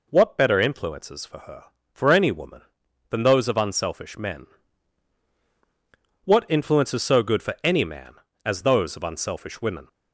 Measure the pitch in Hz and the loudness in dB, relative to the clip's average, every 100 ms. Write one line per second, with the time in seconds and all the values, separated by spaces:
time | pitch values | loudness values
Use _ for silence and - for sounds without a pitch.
0 | _ 160 330 - 131 98 120 - 85 71 | _ 4 4 2 2 4 2 -2 -8 -8
1 | - 73 - 76 - 71 - _ _ - | -14 -16 -16 -16 -18 -20 -20 _ _ -2
2 | 135 175 170 80 67 - _ _ _ _ | 2 4 2 -2 -12 -18 _ _ _ _
3 | _ 113 120 135 117 107 104 - 92 - | _ 0 4 4 2 -2 -2 -4 -6 -8
4 | - - 101 76 67 _ _ _ _ _ | -14 -10 -10 -10 -16 _ _ _ _ _
5 | _ _ _ _ _ _ _ _ _ _ | _ _ _ _ _ _ _ _ _ _
6 | _ _ - 220 - 156 - 151 135 120 | _ _ 2 2 4 -2 2 0 2 -4
7 | - 131 110 107 - - 156 175 87 73 | 2 2 4 -2 -2 -4 -2 0 -2 -8
8 | 64 - _ _ 110 90 131 123 80 - | -16 -20 _ _ -8 -2 2 2 0 -6
9 | 85 80 - 87 80 - 113 82 - _ | -10 -8 -8 -8 -12 -6 -6 -6 -16 _
10 | _ | _